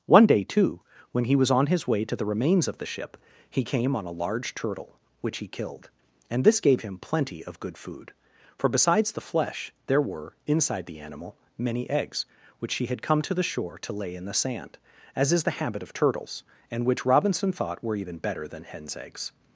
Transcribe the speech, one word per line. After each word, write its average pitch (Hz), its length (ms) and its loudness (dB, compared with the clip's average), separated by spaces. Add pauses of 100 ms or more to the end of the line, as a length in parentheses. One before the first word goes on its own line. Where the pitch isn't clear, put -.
One 143 200 10
day, 110 180 6
too, 113 380 2 (300)
when 120 140 0
he 131 100 4
was 131 160 4
on 135 160 4
his 165 200 0
way 107 180 2
to 120 100 -4
the 110 100 -4
remains 123 420 2
of 107 100 -6
the 82 80 -8
ship, - 320 -10 (320)
he 131 140 -2
came 127 320 0
on 101 100 -4
a 87 60 -6
large 92 440 -4
turtle, - 420 -6 (240)
which - 160 -4
he 104 100 -8
killed, 87 420 -10 (400)
and 127 140 0
this 220 160 6
gave 135 220 6
him 98 160 -8
plenty 123 460 -4
of - 160 -10
good 90 180 -8
food, - 360 -12 (440)
for 135 120 0
besides 170 420 2
the - 100 -8
flesh, - 520 -4 (140)
there 139 140 4
were, 85 340 -6 (120)
inside 139 380 0
the 78 140 -10
animal, 76 360 -12 (220)
many 120 320 -2
eggs, - 360 -4 (340)
which - 160 -4
he 131 100 -2
had 113 160 -4
come 151 200 2
to 151 120 -4
the 175 100 -2
shore 87 360 -4
to - 140 -8
lay 98 220 -6
in 90 100 -8
the 101 80 -6
sand, 107 440 -4 (380)
as 139 180 2
is 165 100 2
the 165 80 0
habit 113 320 -6
of - 100 -14
turtles, - 500 0 (260)
and 120 160 -2
which 123 200 0
Robinson 180 460 4
thought 87 320 -4
were 110 120 -2
even 90 220 -6
better 82 300 -4
than 80 160 -10
hen's 78 320 -12
eggs. - 360 -12 (240)